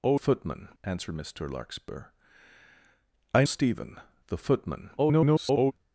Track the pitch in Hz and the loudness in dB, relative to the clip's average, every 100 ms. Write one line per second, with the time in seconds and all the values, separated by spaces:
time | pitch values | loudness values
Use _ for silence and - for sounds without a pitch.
0 | 123 139 - 127 85 - 95 - - 90 | 2 2 2 0 -2 -10 -14 -12 -8 -6
1 | - 80 - - 76 65 58 - - - | -6 -8 -10 -10 -8 -8 -10 -14 -12 -14
2 | - _ _ _ - - - _ _ _ | -14 _ _ _ -20 -20 -20 _ _ _
3 | _ _ _ 123 143 - 127 107 60 - | _ _ _ 2 2 2 0 0 -8 -14
4 | - _ _ - - 131 - 69 - - | -20 _ _ -8 0 0 0 -10 -10 0
5 | 151 156 147 156 - 127 135 - _ | 2 4 4 4 2 2 2 -2 _